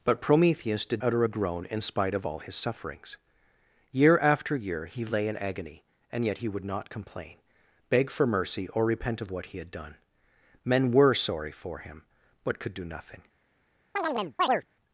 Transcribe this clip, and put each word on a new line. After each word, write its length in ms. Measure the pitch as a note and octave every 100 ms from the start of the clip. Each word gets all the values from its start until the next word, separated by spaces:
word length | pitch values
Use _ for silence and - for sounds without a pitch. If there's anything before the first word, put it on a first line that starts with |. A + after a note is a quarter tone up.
But 180 | - A2+
Prometheus 640 | - D3+ E3+ D#3+ A2+ G#2+
did 180 | - A2
utter 220 | B2 A#2
a 60 | A#2
groan 380 | G#2+ F#2 F2 -
in 140 | G#2+
spite 320 | - - F#2+
of 120 | G2
all 140 | F#2 D#2
his 160 | -
sufferings. 600 | - A#2+ - D#2 D2 - - _ _ _ _ _ _ _
Year 280 | C3 D3+ E3+
after 360 | D3 D3 -
year 300 | C#3+ G2+ E2
he 200 | E2+ A#2+
lay 220 | A2 A2 G#2+
in 100 | G#2+
agony, 480 | G2 F#2 D#2+ D2+ _ _ _
and 140 | A#2+
yet 140 | A#2 F#2+
he 100 | A#2
would 160 | G2
not 240 | G2 G2 -
complain, 480 | A2+ G2 G2+ D#2+ - _ _ _ _ _
beg 220 | B2+ C3+
for 160 | - C3
mercy 400 | G2 F2 - F2+
or 160 | A2+
repent 360 | A2+ A2+ B2+ A2+
of 100 | G2+
what 160 | F2+ -
he 120 | F#2
had 120 | E2+
done. 240 | F2 D#2 D#2 _ _ _ _ _ _
Men 260 | A#2+ B2+ C3
were 240 | B2 C#3
sorry 360 | A#2 - E2 D2+
for 280 | - F#2 D#2
him, 240 | D#2 D2+ _ _ _ _
but 160 | - A2+
could 140 | A2+
do 120 | F#2+
nothing. 380 | E2+ D#2 - - _ _ _ _ _ _ _ G4+ D#4+ A#3+ F3+ - F4 A3 - _ _